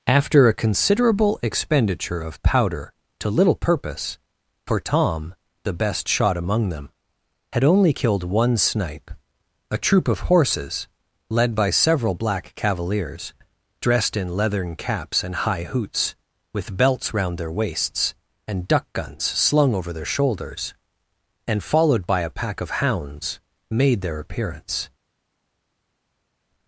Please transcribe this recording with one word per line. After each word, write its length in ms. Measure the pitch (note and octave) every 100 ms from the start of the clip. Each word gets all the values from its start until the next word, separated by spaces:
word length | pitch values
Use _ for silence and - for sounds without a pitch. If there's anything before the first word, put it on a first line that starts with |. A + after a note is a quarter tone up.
| -
After 400 | C3+ - D3 B2
a 60 |
considerable 840 | - A2 G#2 - G3+ A#3+ G#3 G#3 G#3
expenditure 760 | A2+ - - D3 A2 F2 - E2+
of 200 | D#2+ -
powder 500 | - C3 G#2 D#2 - _ _ _
to 100 | G#2+
little 260 | A2+ G3
purpose, 640 | A#2+ - E3+ D2+ C#2+ - - _ _ _ _
for 140 | - G#2+
Tom, 560 | - D#3 C3 D#2+ D#2+ - _ _
the 100 | G2+
best 340 | F2 G#2+ F#2 -
shot 300 | - A2 F2
among 320 | F2 A2 G#2
them, 200 | D2+ C#2+ _ _ _ _ _ _
had 100 | A#2
only 300 | C3+ G3 F#3
killed 320 | C#3 A#2+ G2+
one 340 | F2+ G2+ A#2+ A#2
snipe, 540 | - A2+ E2+ D2+ - - _ _ _ _ _
a 60 | B2
troop 300 | - G3 C3+
of 140 | G#2
horses, 680 | - F3+ C#3 E2 C#2+ - - _ _ _ _
led 240 | A2+ A#2+
by 160 | A2 G2+
several 440 | - - D#3+ A2+
black 400 | F2 A2 F#2 -
cavaliers, 800 | - G#2+ F2+ F2 G#2 E2 - - _ - _ _ _
dressed 340 | A#2+ A#2+ -
in 220 | G#2+ F2+ F2+
leathern 400 | G#2+ G2 F2+ E2
caps 460 | - G#2 F#2+ -
and 120 | F#2
high 300 | F2+ - F2+
hoots, 500 | E2+ B2+ G2+ - - - _ _ _
with 240 | G#2 - F#2+
belts 360 | C3 C3 -
round 240 | G#2+ F#2 E2+
their 140 | D#2+
waists, 640 | F2 G#2 D#2+ - - - - _ _ -
and 220 | F#2+ F2+
duck 180 | D3 _
guns 320 | F#2+ D#2 -
slung 500 | - - - D3+ C#3
over 160 | G2+ F2
their 140 | D#2+
shoulders, 680 | D#2 - C#3 G2 C#2+ - - - _ _ _ _ _ _
and 180 | - G#2
followed 440 | - D#3 D#3+ A#2 F2+
by 140 | F#2
a 100 | E2
pack 300 | - A#2 F#2+
of 100 | F2
hounds, 680 | - C#3 G2+ C#2+ D2 - - _ _ _
made 320 | A2 C#3 A2+
their 180 | F2+ D#2
appearance. 680 | - - G2+ D2+ - - - _ _ _ _ _ _ _ _ _ _ _ _ _ _ _ _ _